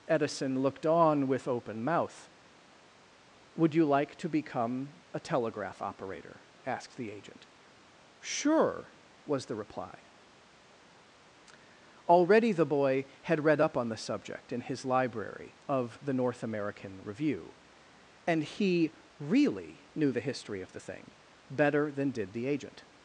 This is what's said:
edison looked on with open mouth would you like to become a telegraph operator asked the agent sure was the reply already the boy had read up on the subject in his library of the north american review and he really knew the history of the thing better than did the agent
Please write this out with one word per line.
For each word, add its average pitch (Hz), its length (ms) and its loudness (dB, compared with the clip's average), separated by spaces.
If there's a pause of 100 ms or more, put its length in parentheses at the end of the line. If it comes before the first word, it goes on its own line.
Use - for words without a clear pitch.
edison 143 520 0
looked 135 260 -2
on 156 420 4
with 131 200 -2
open 113 360 -4
mouth 139 460 -2 (1300)
would 160 200 4
you 160 100 6
like 143 320 2
to 175 120 -8
become 139 720 -4 (120)
a 151 60 -4
telegraph 110 600 -4
operator 95 640 -10 (220)
asked 123 320 -8
the 113 140 -8
agent - 360 -18 (720)
sure 254 760 0 (320)
was 139 220 -2
the 127 80 -6
reply 101 500 -10 (2000)
already 185 440 8
the 165 140 4
boy 139 400 2 (180)
had 156 200 0
read 151 180 4
up 156 160 2
on 120 120 0
the 110 80 -4
subject - 540 -8
in 123 100 -4
his 127 240 -8
library 117 720 -2 (100)
of 123 340 -2
the 139 120 -4
north 127 300 -2
american 101 600 -8
review 117 540 -6 (680)
and 160 180 0
he 170 520 0 (240)
really 143 760 0
knew 147 180 2
the 117 100 -2
history 110 400 -6
of 92 100 -14
the - 80 -12
thing - 340 -14 (380)
better 147 400 2
than 139 220 -2
did 104 220 -4
the 117 120 -4
agent 131 400 -6 (180)